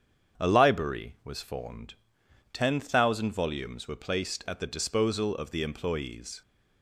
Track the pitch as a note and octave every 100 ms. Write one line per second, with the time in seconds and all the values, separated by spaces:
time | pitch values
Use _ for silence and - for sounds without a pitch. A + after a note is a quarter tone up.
0 | _ _ _ - F2+ A2 C#3 F#2 D2+ A#1+
1 | A1+ - - C#2 - C2 A#1+ A1 A1+ -
2 | _ _ _ _ _ - B2+ C#3+ - B2+
3 | A#2 A2 A2 F#2 E2 D2 B1 A#1+ - D2
4 | - F#2+ F2+ - - F2+ D#2+ D#2+ - A2
5 | A2 G#2 G#2+ - D2+ E2 D#2 D2 F2 D#2+
6 | C2 A#1 A#1 - _ _ _ _